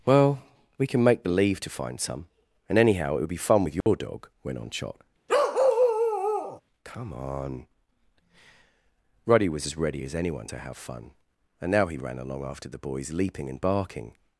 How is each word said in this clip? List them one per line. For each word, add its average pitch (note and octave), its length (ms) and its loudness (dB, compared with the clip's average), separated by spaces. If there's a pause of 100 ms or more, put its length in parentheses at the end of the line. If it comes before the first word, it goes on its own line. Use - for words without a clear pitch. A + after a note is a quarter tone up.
"Well, C#3 360 6 (360)
we C3+ 100 0
can B2 160 2
make A#2+ 200 6
believe G2 380 2
to - 80 -8
find B1 300 -8
some, C#2 280 -8 (400)
and F#2+ 100 4
anyhow F2+ 400 4
it A#1+ 40 -2
would D#2+ 80 -4
be F2 80 -6
fun G2+ 280 4
with D2+ 120 -2
your F#2 200 2
dog," - 340 -10 (140)
went C2 160 -6
on A1+ 100 -12
Chot. - 320 -10 (1800)
"Come A#2 280 -12
on!" C2+ 540 -8 (1600)
Ruddy A2+ 220 6
was D2+ 180 -4
as D2 120 -8
ready D2 260 -2
as C2+ 120 -10
anyone D#2+ 340 -4
to - 120 -12
have C2 180 -12
fun, A#1+ 360 -14 (480)
and E2+ 100 -6
now G2+ 160 2
he D#2+ 120 -8
ran B1+ 200 -8
along C2+ 260 -8
after C#2 240 -10
the C2 100 -12
boys, C2+ 340 -8
leaping E2+ 360 -2
and C2 120 -10
barking. F#2 560 -2 (240)